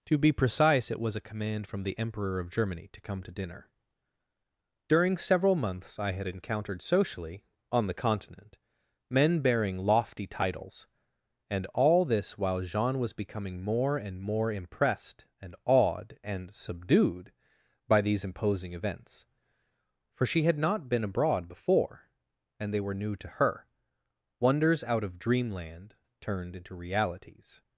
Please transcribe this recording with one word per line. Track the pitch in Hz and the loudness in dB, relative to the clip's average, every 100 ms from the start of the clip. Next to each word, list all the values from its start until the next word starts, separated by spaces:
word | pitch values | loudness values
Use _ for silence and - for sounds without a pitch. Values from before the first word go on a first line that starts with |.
| - | 0
To | 151 | 4
be | 151 | 4
precise, | 143 127 - 156 139 - | 4 0 4 4 4 0
it | 110 | -4
was | 113 | -2
a | 101 | -4
command | - 107 107 107 101 | -8 -6 -4 -4 -6
from | 98 | -4
the | 98 - | -4 -4
Emperor | 113 107 98 92 | -4 -2 -2 -2
of | 87 | -2
Germany | 110 104 85 92 | -2 -2 -4 -12
to | - | -16
come | - 98 | -8 -8
to | 92 | -8
dinner. | 90 92 - - _ _ _ _ _ _ _ _ _ _ _ _ | -8 -8 -10 -20 _ _ _ _ _ _ _ _ _ _ _ _
During | 156 180 185 | 2 4 0
several | - 180 196 | 2 2 4
months | 180 107 92 - - | 2 0 -4 -10 -6
I | 101 | -4
had | 95 92 | -2 -4
encountered | 90 - 107 104 90 | -6 -6 -4 -4 -8
socially, | - 185 202 - 80 95 _ _ _ | 0 2 2 -4 -10 -12 _ _ _
on | 120 101 | 0 0
the | |
Continent, | 87 120 107 - - - _ _ _ _ _ _ | 0 0 0 -4 -20 -20 _ _ _ _ _ _
men | 127 156 170 | 2 4 4
bearing | 131 117 104 92 | 2 2 0 0
lofty | 98 110 113 - 98 | 4 4 2 -10 -10
titles; | - 95 - - - - _ _ _ _ _ _ | -2 -2 -2 -12 -18 -20 _ _ _ _ _ _
and | 98 92 | -4 -2
all | - 143 175 | 2 4 4
this | 165 107 - - | 4 0 0 -4
while | 95 92 | -2 0
Jean | 90 107 123 131 | -2 -2 0 -2
was | 120 | -4
becoming | - 101 107 98 90 | -6 -8 -8 -8 -6
more | 98 113 135 143 | -4 -2 0 -2
and | 101 95 | -6 -8
more | 98 110 113 | -4 -2 -2
impressed, | 104 90 - 139 101 - - _ _ | -4 -10 0 0 0 -8 -20 _ _
and | 92 - | -16 -8
awed, | - 131 98 90 101 - | 4 6 6 0 -10 -12
and | 104 98 92 | -6 -6 -6
subdued, | - - 87 90 185 151 90 - _ _ _ _ _ - | -10 -8 -8 2 4 4 0 -14 _ _ _ _ _ 4
by | 107 | 4
these | 104 101 | 4 0
imposing | 95 - 104 98 90 | -2 -2 0 0 -4
events, | 87 101 87 - - _ _ _ _ _ _ _ _ _ | -6 -6 -6 -14 -20 _ _ _ _ _ _ _ _ _
for | _ | _
she | 127 165 | 0 2
had | 156 151 | 2 2
not | 156 208 131 | 0 -2 -2
been | 120 | -2
abroad | 107 95 151 101 87 | 0 0 2 0 -2
before, | 87 - 185 - - _ _ _ _ _ _ | -6 2 2 2 -8 _ _ _ _ _ _
and | 104 | -2
they | 104 | -2
were | 101 | -2
new | 98 107 101 | -2 -4 -4
to | - | -8
her | - 131 - _ _ _ _ _ _ _ _ | 0 0 0 _ _ _ _ _ _ _ _
wonders | 127 147 160 165 | 2 4 2 2
out | 117 117 | 0 0
of | 101 90 | -2 -4
dreamland | 113 123 120 92 82 82 104 _ _ _ | 0 2 0 -4 -8 -12 -18 _ _ _
turned | - 95 87 | -6 -4 -6
into | 90 90 | -10 -12
realities. | 90 87 98 104 92 - - - - _ | -12 -2 0 0 -4 -14 -20 -20 -20 _